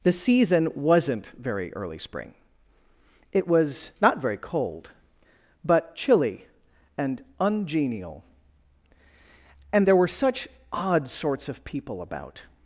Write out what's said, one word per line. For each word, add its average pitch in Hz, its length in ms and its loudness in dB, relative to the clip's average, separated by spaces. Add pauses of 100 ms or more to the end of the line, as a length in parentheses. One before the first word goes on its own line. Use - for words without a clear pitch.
The 180 80 4
season 180 600 2
wasn't 143 640 2
very 104 360 -6
early 82 260 -8
spring. - 340 -12 (960)
It 185 160 0
was 165 440 0 (100)
not 202 200 4
very 113 160 -4
cold, 101 540 -8 (720)
but 165 320 0
chilly 147 500 2 (520)
and 135 260 -4 (160)
ungenial. 147 840 -2 (1500)
And 202 160 4
there 190 80 8
were 180 120 6
such - 400 -2 (240)
odd 170 380 0
sorts 139 400 -4
of 131 140 -12
people 113 380 -8
about. 73 420 -12 (220)